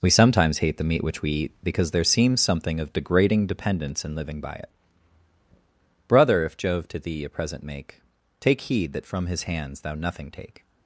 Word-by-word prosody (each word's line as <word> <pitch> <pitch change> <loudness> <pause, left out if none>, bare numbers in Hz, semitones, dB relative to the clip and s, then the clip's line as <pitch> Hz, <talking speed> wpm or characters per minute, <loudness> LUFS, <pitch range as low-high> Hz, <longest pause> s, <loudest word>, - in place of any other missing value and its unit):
We 90 - +4
sometimes 90 -7 +6
hate 80 -2 -1
the - - -4
meat 80 +1 -1
which 80 - -4
we 75 - -2
eat, 75 +1 -4
because 85 -4 -1
there 85 -2 +1
seems 120 +6 +5
something 85 -3 0
of 75 -2 -7
degrading 100 +4 +3
dependence 95 -7 -4
in 75 - -8
living 75 -1 -8
by - - -9
it: - - -14 1.4
"Brother, - - +6
if 80 - -6
Jove 90 -3 -3
to - - -8
thee 80 -3 -7
a 70 - -8
present - - -7
make, 70 -2 -13 0.4
Take 135 0 +2
heed 95 - -3
that - - -7
from 90 -2 -5
his 90 -2 -3
hands 75 -6 -7
thou 75 - -7
nothing 75 -2 -7
take." - - -18
80 Hz, 200 wpm, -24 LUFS, 75-95 Hz, 1.4 s, sometimes